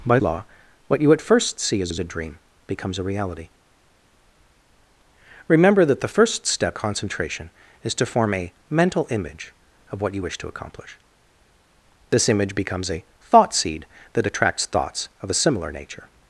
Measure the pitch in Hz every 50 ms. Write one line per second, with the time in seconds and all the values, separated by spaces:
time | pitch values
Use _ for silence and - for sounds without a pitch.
0 | - 123 120 131 - 87 80 85 - - - - - _ _ _ _ _ 139 139
1 | 147 143 156 - - - 220 247 233 - - - - - - 101 92 85 85 92
2 | 90 82 - 85 80 78 73 - _ _ _ _ _ - 98 - - 101 90 98
3 | 90 95 98 101 101 92 85 82 82 - _ _ _ _ _ _ _ _ _ _
4 | _ _ _ _ _ _ _ _ _ _ _ _ _ _ _ _ _ _ _ _
5 | _ _ _ _ _ - - - - - 170 156 175 196 214 196 175 147 127 -
6 | - - - - 226 226 - - - - - - - 87 - - - 107 101 -
7 | - 95 - - 87 73 - - 87 85 _ _ - - - _ - 113 - -
8 | 135 - - 123 113 104 101 92 87 87 _ _ _ _ 151 156 170 185 - -
9 | - - 123 107 87 73 - - - - _ _ _ _ _ _ _ _ - 98
10 | 104 98 95 98 90 82 - - - - - - - - - - - - - _
11 | _ _ _ _ _ _ _ _ _ _ _ _ _ _ _ _ _ _ _ _
12 | _ _ - 120 - - 110 101 101 98 101 - 95 - 98 92 92 - 85 80
13 | - _ _ _ _ - - 226 196 - - - - 87 78 78 - _ - -
14 | - - _ - - 104 - - 113 92 - - - - - 87 67 - - -
15 | - - _ _ - 95 92 - - 170 135 95 82 76 76 73 73 - - -
16 | - _ _ _ _